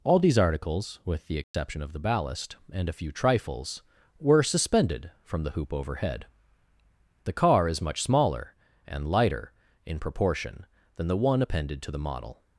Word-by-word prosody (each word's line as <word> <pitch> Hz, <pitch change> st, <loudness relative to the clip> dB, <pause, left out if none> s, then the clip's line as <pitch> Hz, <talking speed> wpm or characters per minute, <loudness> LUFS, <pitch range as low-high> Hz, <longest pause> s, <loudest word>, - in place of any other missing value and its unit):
All 180 Hz, -, +7 dB
these 175 Hz, -8 st, +5 dB
articles, 85 Hz, +2 st, +1 dB
with 85 Hz, -4 st, -4 dB
the 80 Hz, -, -3 dB
exception 75 Hz, +1 st, -6 dB
of 75 Hz, 0 st, -9 dB
the 75 Hz, -, -10 dB
ballast, -, -, -2 dB, 0.2 s
and 90 Hz, -2 st, -4 dB
a 85 Hz, -, -3 dB
few 80 Hz, -3 st, -8 dB
trifles, 125 Hz, +6 st, 0 dB, 0.4 s
were 150 Hz, 0 st, +7 dB
suspended 175 Hz, -, +2 dB
from 80 Hz, -2 st, -5 dB
the 75 Hz, -, -4 dB
hoop 75 Hz, -2 st, -6 dB
overhead. 70 Hz, -2 st, -5 dB, 1.0 s
The -, -, -3 dB
car 85 Hz, -, +6 dB
is 80 Hz, -, -2 dB
much -, -, -2 dB
smaller -, -, +2 dB, 0.3 s
and 70 Hz, +2 st, -7 dB
lighter, -, -, +2 dB, 0.3 s
in 80 Hz, -, -5 dB
proportion, 75 Hz, -, -3 dB, 0.3 s
than 85 Hz, -, -4 dB
the 90 Hz, +1 st, +1 dB
one 130 Hz, +2 st, +3 dB
appended 75 Hz, -, -2 dB
to -, -, -8 dB
the 70 Hz, -, -6 dB
model. 75 Hz, -4 st, -8 dB
85 Hz, 165 wpm, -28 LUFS, 75-120 Hz, 1.0 s, All